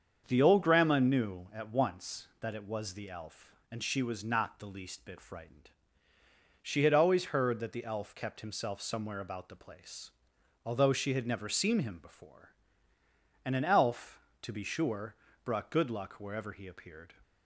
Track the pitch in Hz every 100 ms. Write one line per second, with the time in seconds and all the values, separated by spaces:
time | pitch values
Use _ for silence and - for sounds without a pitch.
0 | _ _ - 123 151 196 160 165 160 143
1 | 131 135 107 90 90 107 110 120 117 90
2 | - - - _ 113 107 101 110 104 92
3 | 101 87 80 - - _ _ 113 - 139
4 | 123 107 110 117 104 - 104 95 92 -
5 | - 87 - 90 80 76 - _ _ _
6 | _ _ _ _ _ _ - 143 147 147
7 | 175 185 - 143 127 113 110 117 117 110
8 | 101 - 110 - 110 - 110 101 - 113
9 | 107 101 92 92 - 92 - 82 - -
10 | - _ _ _ _ _ 117 117 139 131
11 | 143 131 120 110 104 - 202 233 120 85
12 | - - 78 - - _ _ _ _ _
13 | _ _ _ _ 131 131 156 196 123 -
14 | - - _ _ - 104 98 - 156 104
15 | 110 - _ _ - 110 - 156 143 110
16 | 95 - 101 107 104 92 95 87 90 78
17 | 82 - _ _